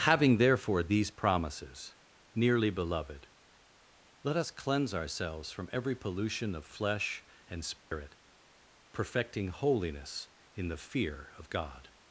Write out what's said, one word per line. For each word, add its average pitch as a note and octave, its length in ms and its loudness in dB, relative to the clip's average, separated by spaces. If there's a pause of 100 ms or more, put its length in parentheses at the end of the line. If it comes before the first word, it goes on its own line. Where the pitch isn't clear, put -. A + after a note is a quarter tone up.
HAVING D3 320 8
therefore A#2+ 440 6
these G2+ 300 2
promises, E2 800 -2 (400)
nearly A#2 380 4
beloved, E2 560 -4 (960)
let D3 120 -2
us E3 140 0
cleanse C3+ 460 -2
ourselves D#2+ 560 -4
from F2+ 200 -8
every B2+ 220 -2
pollution G#2 640 -4
of D2+ 100 -8
flesh - 580 -2 (240)
and E2+ 160 -8
spirit, - 520 -10 (760)
perfecting G#2+ 560 -2
holiness F2+ 800 -2 (260)
in F#2 140 -4
the D#2 120 -6
fear D2+ 560 -4
of - 140 -14
God. D#2 400 -6 (180)